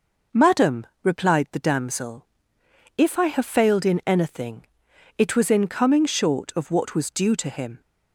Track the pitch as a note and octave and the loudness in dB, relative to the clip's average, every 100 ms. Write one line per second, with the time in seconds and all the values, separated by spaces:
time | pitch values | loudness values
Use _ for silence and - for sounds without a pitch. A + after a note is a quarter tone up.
0 | _ _ _ A3+ E4 - F3 A#2+ A2 _ | _ _ _ 4 4 6 2 0 -10 _
1 | F#3+ F3 F#3 D#3+ C#3+ - E3 C3+ B2 - | -2 0 2 2 0 -4 -2 -2 -4 -8
2 | A#2+ A2+ _ _ _ _ _ _ _ - | -10 -14 _ _ _ _ _ _ _ 0
3 | D#4+ - F4 C#4 - - A3 G3+ F#3+ F3+ | 0 2 -2 -2 -2 2 2 2 0 0
4 | - F#3 E3 - A#2+ A2+ _ _ _ _ | 0 0 0 -6 -12 -12 _ _ _ _
5 | _ - A3 A#3+ A3 G#3+ G3+ - B3 D4 | _ -2 0 0 2 0 0 0 2 2
6 | D#4 - F3+ C3+ - - D3+ E3+ - F3 | 0 0 -2 -2 -4 -8 -2 -4 -2 -6
7 | C#3 - G3 A3 C#3+ C#3 A#2+ A#2 _ _ | -6 -2 0 0 -4 -8 -10 -12 _ _
8 | _ | _